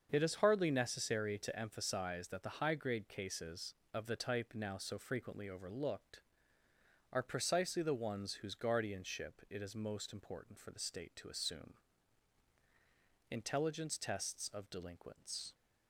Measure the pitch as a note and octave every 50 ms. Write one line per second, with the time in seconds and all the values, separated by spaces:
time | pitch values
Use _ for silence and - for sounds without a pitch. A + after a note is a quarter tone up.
0 | _ - - D3 D#3 E3 - - - G#3 G#3+ G3 F3+ D#3+ C#3 B2+ B2 A#2 - B2+
1 | - - A#2 G#2+ G#2+ G#2 G#2 G2+ - - - G#2+ A2+ G#2+ - A2+ - - - G2
2 | F#2 F2+ F2+ F2 F2 - - F#2+ - G#2+ - - D3 D#3 D#3+ C#3+ - C3+ A#2+ A2+
3 | G2+ _ - - G2 F#2+ - - - E2 E2 F2+ - - - _ _ _ - A2+
4 | A2 A#2+ A2+ - - - B2 A#2+ A#2 _ - A2 G#2+ G2+ F#2+ F#2 - - G2+ G2+
5 | - - B2+ B2 - - - - G#2 G2 F#2 F#2 F#2+ F2+ G2+ C3 D3 C3+ G2+ F#2
6 | _ _ - - _ _ _ _ _ _ _ _ _ _ _ _ _ _ _ _
7 | _ _ - C3 B2 - - C3 - - E3+ F3 F#3 - - F3 E3 D#3 C#3+ A#2
8 | A#2 G#2+ G2+ G2 G2+ F#2+ - - - G2+ - - - A#2 A#2 A#2 A2 G#2 G2 F#2+
9 | F2+ - - - D#2+ D#2 - - - - - G2+ G2+ F#2+ G2+ A2 G#2+ G#2+ G#2+ G#2
10 | - - - G2+ - - F#2+ - - - G2 - - - - - - - - F#2
11 | E2+ - _ - - - - - - - E2+ D2 - - - _ _ _ _ _
12 | _ _ _ _ _ _ _ _ _ _ _ _ _ _ _ _ _ _ _ _
13 | _ _ _ _ _ _ C3+ A#2 - - - C#3 D#3 D#3+ D3+ D#3 D#3+ D3+ - -
14 | - - G2+ G2 - - - - - - - G#2 G#2 _ - F#2 E2+ F2 F2 -
15 | - - - - - - - - - - - _ _ _ _ _ _